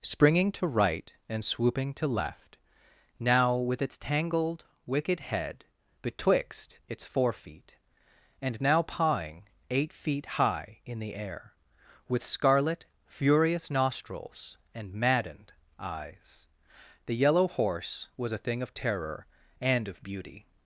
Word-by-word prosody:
Springing 170 +7 +6
to 185 - -2
right 105 - +1 0.2
and 110 -1 -1
swooping 125 +5 +1
to 155 +3 -2
left, 115 -6 -4 0.6
now 125 +1 +5
with 125 +1 0
its 135 - -4
tangled 165 +2 -1 0.2
wicked 150 +7 0
head - - -5 0.4
betwixt - - 0
its - - -4
forefeet, 120 - -3 0.7
and 130 -4 -3
now 150 +4 +5
pawing 125 - -1 0.3
eight 140 +4 0
feet 145 -2 -3 0.2
high 105 +1 0
in 120 -1 -8
the 110 -1 -6
air, 100 -3 -9 0.5
with 125 -1 -1
scarlet, 140 +4 +3 0.2
furious 160 +4 +3
nostrils 130 -3 -2 0.2
and 110 -5 -10
maddened 110 -1 0 0.2
eyes, - - -10 0.6
the 115 - -2
yellow 150 +9 +5
horse 85 - -2
was 120 -2 -3
a 110 - -3
thing 120 +1 -3
of - - -8
terror 85 - -3 0.3
and 125 -4 +2
of 95 - -10
beauty. 100 -2 -11
125 Hz, 125 wpm, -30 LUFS, 110-150 Hz, 0.7 s, Springing